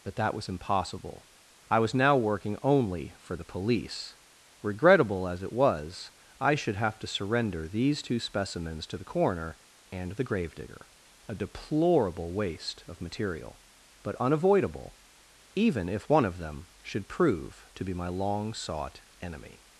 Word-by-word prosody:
"But 100 - -10
that 110 0 0
was 110 0 -7
impossible. 95 0 -4 0.4
I 110 - +6
was 110 -1 +1
now 135 +2 +7
working 105 -3 -1
only 130 -11 +2
for - - -8
the - - -12
police. 105 +2 -3 0.4
Regrettable 105 - +6
as 90 +1 -6
it 95 - -8
was, 90 - +1 0.3
I 140 +2 +4
should 115 -8 -2
have 110 0 -1
to - - -9
surrender 100 -6 -1
these 130 - +1
two 120 -2 -2
specimens 85 -7 -5
to - - -8
the 95 - -14
coroner 90 - -1 0.3
and 90 -2 -8
the 120 +7 -3
gravedigger. 95 -10 -6 0.4
A - - -7
deplorable 150 - +1
waste 100 -7 -4
of - - -15
material, - - -6 0.4
but - - -6
unavoidable 155 - +2 0.6
even 210 - +3
if 105 +4 -5
one 155 +1 +7
of 90 -2 -4
them 75 -5 -11
should - - -6
prove - - 0
to - - -10
be 95 0 -4
my 90 0 -5
long 100 +4 -2
sought - - -7 0.2
enemy. 85 -7 -13
105 Hz, 150 wpm, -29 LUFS, 90-125 Hz, 0.6 s, now